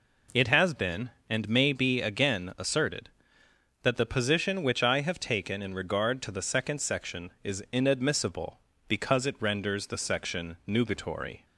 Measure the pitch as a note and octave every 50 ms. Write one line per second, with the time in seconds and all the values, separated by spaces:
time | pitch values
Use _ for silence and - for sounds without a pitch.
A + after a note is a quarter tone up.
0 | _ _ _ _ _ _ - B2 C3 G#2+ D3 D3+ F3+ F3+ C#3+ - G2+ F2+ E2+ G#2
1 | B2 A#2+ - _ _ _ A2+ A2 G#2 G2+ A2+ B2 C3+ C#3+ C#3 B2+ B2+ C3 B2+ B2
2 | - A2 G2+ G#2 C3+ C#3+ A#2 F#2 F2+ F2+ - - - - - D#3 D3+ A2 - -
3 | - - _ _ _ _ _ _ _ _ _ _ _ _ _ _ - B2+ A#2+ -
4 | A#2 - - C3+ A#2+ B2+ D#3+ E3+ - G3 F#3+ F#3+ E3 B2+ B2 - B2+ A#2+ B2+ C#3+
5 | C#3+ F3 F3+ - - - B2 G2+ F2 - G2 G2+ G2+ F#2+ F#2+ F#2 F#2 F2 G#2 G2
6 | G#2+ A#2 C3 C3 - - F#2+ F#2+ - - - C3 - - D3 C#3+ - - G2+ F2
7 | - - - F2+ E2+ F2 - _ _ G2+ G2 F#2 - _ - B2+ C3 C3+ C#3 B2+
8 | B2 C#3+ C#3+ - - G2+ - - E2 F2 - _ _ _ _ _ _ _ A2 -
9 | - - C3+ B2+ B2 C#3+ - - A2 G#2 G#2 G2+ G2 G#2 G2 G2+ - - G#2 F#2+
10 | - - G2 E2 - - - F2+ E2+ E2+ E2+ - _ - G2+ A#2 B2 G#2+ G2 -
11 | - F2+ D#2 D2 C#2 B1+ - - _ _ _